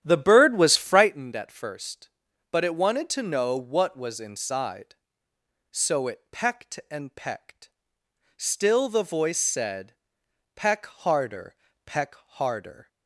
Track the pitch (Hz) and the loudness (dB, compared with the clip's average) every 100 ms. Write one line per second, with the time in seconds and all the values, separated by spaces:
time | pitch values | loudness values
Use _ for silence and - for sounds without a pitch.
0 | 147 165 160 226 294 220 160 - - 190 | 2 2 8 8 8 6 4 4 4 6
1 | 214 147 127 113 - - 113 92 - - | 6 0 -10 -10 -12 -12 -12 -12 -14 -16
2 | - _ _ _ _ 165 175 165 190 247 | -20 _ _ _ _ 0 0 0 0 0
3 | 330 - 208 143 123 131 123 151 185 131 | -4 -6 -2 -2 0 -2 -2 0 0 -2
4 | 123 110 107 104 - 131 120 95 - _ | -10 -10 -12 -10 -6 -4 -6 -10 -18 _
5 | _ _ _ _ _ _ _ - - 147 | _ _ _ _ _ _ _ -6 -2 0
6 | 127 107 _ - 233 - - - _ 151 | -2 -8 _ -4 -4 -4 -16 -18 _ -12
7 | 139 - 139 - - _ - _ _ _ | -12 -10 -10 -10 -14 _ -20 _ _ _
8 | _ _ _ _ - - 202 233 269 220 | _ _ _ _ -6 0 2 2 2 -2
9 | 185 160 156 - - - 110 95 98 _ | -2 -2 -2 0 -2 -2 -4 -6 -12 _
10 | _ _ _ _ _ - 214 214 - - | _ _ _ _ _ -4 -2 -2 -6 -8
11 | 180 151 123 101 - _ _ _ - 147 | -2 0 -2 -10 -16 _ _ _ -8 -6
12 | 143 - _ - 135 110 87 65 - _ | -6 -12 _ -6 -4 -4 -10 -20 -20 _